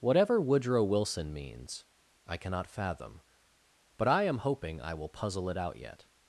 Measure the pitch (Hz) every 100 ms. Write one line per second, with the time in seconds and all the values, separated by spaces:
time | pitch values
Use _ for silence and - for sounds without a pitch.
0 | 120 151 202 240 135 139 123 123 101 104
1 | 104 - 78 73 67 58 65 - - _
2 | _ _ - 85 95 92 92 - 98 82
3 | 57 52 _ _ _ _ _ _ _ -
4 | 117 170 202 131 139 139 80 80 73 80
5 | 78 - 107 95 90 90 87 55 58 -
6 | - _